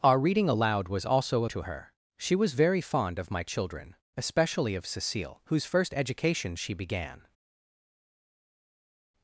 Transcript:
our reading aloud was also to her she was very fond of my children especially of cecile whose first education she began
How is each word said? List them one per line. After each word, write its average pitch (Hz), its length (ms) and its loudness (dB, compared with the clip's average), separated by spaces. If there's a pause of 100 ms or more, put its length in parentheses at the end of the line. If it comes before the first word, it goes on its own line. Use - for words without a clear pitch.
our 131 140 8
reading 185 320 2
aloud 110 380 2
was 95 180 -2
also 127 440 2
to 87 140 -6
her 82 300 -10 (240)
she - 160 0
was 185 200 2
very 165 280 4
fond 98 380 -2
of 90 100 -8
my 87 140 -2
children 82 500 -6 (240)
especially 143 560 0
of 90 140 -6
cecile - 580 -6
whose 156 200 0
first 180 280 0
education 135 600 -2
she - 180 -6
began 87 540 -6 (2000)